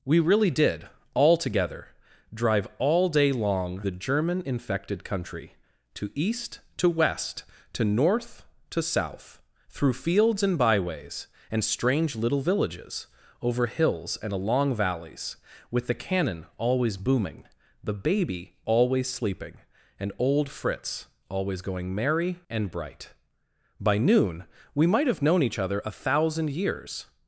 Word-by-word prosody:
We 150 +5 +5
really 195 +5 +5
did, 155 -2 +1 0.2
all 155 +5 +7
together, 100 - -2 0.4
drive 110 -2 +2
all 165 +8 +4
day 145 -4 +4
long 95 -6 -1
the 100 -2 -2
German 150 - 0
infected 100 -7 -4
country, 90 -3 -7 0.4
to 105 - -6
east, 225 +10 -2 0.2
to 175 - +5
west, 165 -2 0 0.3
to 115 - +1
north, 175 - +1 0.3
to - - 0
south, - - -3 0.3
through 140 -3 +1
fields 200 - +3
and 190 -5 +2
byways, 105 -7 +1 0.2
and 110 -1 -1
strange 140 +5 +1
little 120 +5 +1
villages, 135 - -2 0.3
over 120 0 +1
hills 160 +7 0
and 105 -2 -6
along 125 +8 +1
valleys, 90 -6 -3 0.3
with 125 0 -1
the 120 - +1
cannon 130 - -1
always 120 -3 +1
booming, 115 +1 -1 0.3
the 105 - -3
baby 100 - -2
always 125 +3 +3
sleeping 105 -7 -4 0.4
and 100 0 -4
old 140 +3 +2
Fritz - - -4 0.2
always 95 -1 -3
going 90 -1 -5
merry 160 - 0
and 110 -5 -2
bright. 75 -5 -9 0.7
By 105 0 +3
noon, 105 - +3 0.3
we 155 +2 +4
might 240 - +4
have 220 - 0
known 165 +2 +5
each 120 - 0
other 100 +1 -1
a 110 - -4
thousand 155 +6 0
years. 180 +8 -4
125 Hz, 135 wpm, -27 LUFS, 100-160 Hz, 0.7 s, all